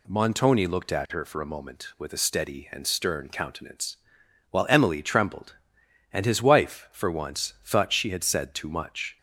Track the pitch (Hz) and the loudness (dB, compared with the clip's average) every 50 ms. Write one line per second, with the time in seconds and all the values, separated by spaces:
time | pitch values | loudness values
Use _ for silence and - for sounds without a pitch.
0 | _ - 95 107 110 113 107 - 131 131 131 110 92 87 87 92 - - - 73 | _ -4 0 2 2 2 2 4 6 6 6 6 4 2 0 -4 -2 -2 -2 -2
1 | 71 - - 82 73 - - 78 76 73 78 73 69 65 62 _ - - - _ | -2 -4 -6 -8 -8 -6 -8 -8 -6 -6 -8 -10 -10 -14 -16 _ -18 -18 -12 _
2 | 73 73 - - - - - 85 76 71 69 69 - - - 69 71 - - - | -10 -8 -4 -2 -2 0 0 -2 -2 -2 -8 -14 -14 -14 -14 -8 -4 -4 -4 0
3 | - 95 82 73 67 67 - - 87 67 - - - - - _ - - - _ | 0 -2 -2 -2 -8 -10 -6 -6 -6 -6 -6 -14 -16 -16 -10 _ -8 -8 -8 _
4 | _ _ _ _ _ _ _ _ _ _ - 95 92 - 127 147 127 92 78 73 | _ _ _ _ _ _ _ _ _ _ 0 0 4 6 6 6 6 4 2 -2
5 | 76 - - 120 104 92 - - - - - _ _ _ _ _ _ _ _ _ | -4 2 2 2 2 2 -2 -10 -16 -20 -20 _ _ _ _ _ _ _ _ _
6 | _ _ - 95 98 120 110 95 117 135 147 131 76 - - - - _ _ - | _ _ -4 -2 0 0 0 4 6 6 6 6 6 2 -6 -16 -18 _ _ -4
7 | - 92 82 80 76 69 71 - - - - _ _ - - 107 95 - - - | -2 -2 -2 -2 -6 -6 -6 -6 -8 -8 -8 _ _ 2 2 2 2 2 0 -2
8 | - 110 92 90 - - - 82 69 69 _ - - 76 80 82 78 - _ - | -2 -2 -4 -2 -2 -2 -2 -2 -4 -4 _ -10 -8 -4 -4 -6 -6 -6 _ -12
9 | - - - _ | -12 -12 -12 _